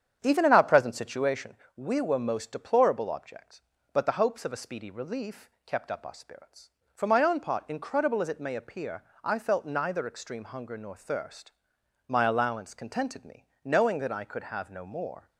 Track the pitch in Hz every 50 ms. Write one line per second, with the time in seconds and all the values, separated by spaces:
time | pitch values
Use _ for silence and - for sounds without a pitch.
0 | _ _ _ _ - 254 285 359 330 302 254 185 151 - 160 143 127 123 - -
1 | 117 - - 127 135 139 135 - - - - _ - _ _ - 127 156 247 294
2 | 269 165 139 127 120 117 113 110 - - - 131 - - - 240 262 202 131 110
3 | 113 92 78 69 _ - - - _ _ - - _ _ _ _ _ _ _ 143
4 | 135 - - 175 220 240 226 - - 135 123 - - _ 123 110 107 101 95 113
5 | 131 160 220 269 226 214 208 - - _ _ _ _ - - 117 - - 101 -
6 | - - - - - - - - - _ _ - - _ _ _ _ _ _ -
7 | 208 208 220 240 285 339 349 302 - 160 135 104 - - 151 151 - - - 285
8 | 294 294 233 214 175 156 - - 143 139 127 113 - - - 190 160 113 82 104
9 | _ _ _ - - - 208 226 - - 208 175 - 151 143 143 147 180 180 175
10 | 135 117 - - - - 127 113 107 - - 131 120 113 117 107 107 101 92 -
11 | - - 151 104 71 71 - - - - _ _ _ _ _ _ _ _ _ _
12 | _ - 127 120 117 113 113 117 120 120 117 110 98 - - - 120 113 - 240
13 | 269 262 - - - - - - _ _ _ _ _ 135 147 175 226 233 196 147
14 | 131 123 110 104 104 _ - 120 - - 113 104 92 82 95 92 90 92 113 165
15 | 175 - 65 - - _ _